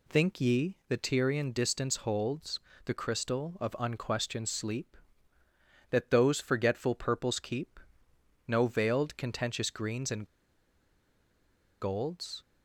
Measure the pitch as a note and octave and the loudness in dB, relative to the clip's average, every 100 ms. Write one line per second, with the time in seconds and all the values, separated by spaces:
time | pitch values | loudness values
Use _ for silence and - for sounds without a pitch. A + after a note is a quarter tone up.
0 | _ D#3 F3+ - B2+ A#2+ E3 - _ B2 | _ 2 2 2 2 4 0 -6 _ -4
1 | - C3 C3 D3 C#3 A#2+ A#2+ - C3+ - | 0 2 2 0 -2 0 0 0 -2 -2
2 | - G#2 G#2+ D#3 - - _ - - - | -2 0 0 -4 -8 -10 _ -12 -6 -4
3 | - A2+ - B2+ D#3 F3 A2+ - A#2+ A#2 | -2 -2 -2 -4 -4 -4 -6 -2 -4 -4
4 | - A2 - A#2 A2 - A2 A2+ - - | -2 -2 -2 -4 -4 -4 -2 -4 -6 -20
5 | - _ _ _ _ _ _ - _ B2 | -20 _ _ _ _ _ _ -20 _ 0
6 | - A#2+ C3 D3+ - B2 A#2 - B2+ A#2+ | 6 6 6 4 0 2 4 4 0 0
7 | - A#2+ B2+ A#2 - A#2+ - - - - | 0 0 0 -2 -4 -6 -6 -16 -20 -20
8 | _ _ _ _ - A#2 A#2+ A#2 A2 B2+ | _ _ _ _ 0 2 4 2 2 2
9 | D3+ - B2 - A#2+ - A2+ - G#2+ A#2+ | 0 -4 -8 -4 -4 -2 -4 -4 -4 -4
10 | C3+ A2 G#2 _ _ _ _ _ _ _ | -4 -6 -8 _ _ _ _ _ _ _
11 | _ _ _ _ _ _ _ _ G2+ G2 | _ _ _ _ _ _ _ _ -4 -2
12 | C#3 F3+ - - _ _ | -4 -6 -12 -14 _ _